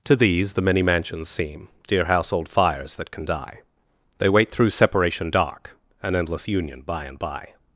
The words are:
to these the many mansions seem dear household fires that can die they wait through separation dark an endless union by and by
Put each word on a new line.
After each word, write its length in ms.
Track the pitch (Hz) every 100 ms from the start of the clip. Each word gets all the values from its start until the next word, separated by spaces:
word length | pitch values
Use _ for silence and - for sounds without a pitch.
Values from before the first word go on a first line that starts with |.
to 100 | -
these 380 | 135 110 87 98
the 80 | -
many 200 | 92 95
mansions 480 | 90 87 85 82 80
seem 400 | - 78 76 - _ -
dear 180 | 95
household 440 | 85 90 82 90 80
fires 460 | - 90 69 71
that 160 | - 82
can 140 | -
die 340 | 78 80 67 - _ _ _ _ _ _
they 120 | 98
wait 200 | 104 113
through 220 | - 113
separation 580 | - 113 98 87 - 82
dark 480 | 92 76 - - - _ _
an 140 | 98
endless 320 | 92 82 80 -
union 340 | 98 78 65
by 240 | 67 82
and 140 | 69 67
by 300 | 80 69 - _ _